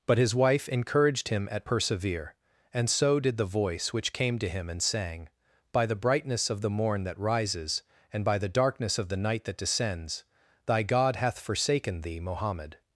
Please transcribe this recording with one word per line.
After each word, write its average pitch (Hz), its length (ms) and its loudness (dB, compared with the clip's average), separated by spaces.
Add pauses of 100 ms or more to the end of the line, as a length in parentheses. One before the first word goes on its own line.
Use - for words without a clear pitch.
But 117 120 6
his 117 160 4
wife 131 340 4
encouraged 139 600 2
him 101 240 0
at 104 140 -6
persevere, 92 720 -2 (380)
and 117 160 0
so 143 300 4
did 131 180 0
the 110 80 2
Voice, 92 480 -2
which 113 200 -2
came 120 260 0
to 104 100 -2
him 87 200 -6
and 85 120 -6
sang: 85 480 -4 (440)
"By 117 140 4
the 110 80 0
brightness 123 540 0
of 104 120 -2
the 107 100 0
morn 104 320 0
that 90 160 -6
rises, 101 640 -2 (300)
and 107 120 -2
by 104 140 2
the 98 100 -2
darkness 127 480 0
of 98 120 -4
the 95 80 -2
night 107 280 -2
that 95 120 -6
descends, 87 680 -4 (440)
thy 113 160 4
God 127 340 2
hath 120 220 0
forsaken 107 600 0
thee, 82 200 -6
Mohammed. 90 560 -4 (180)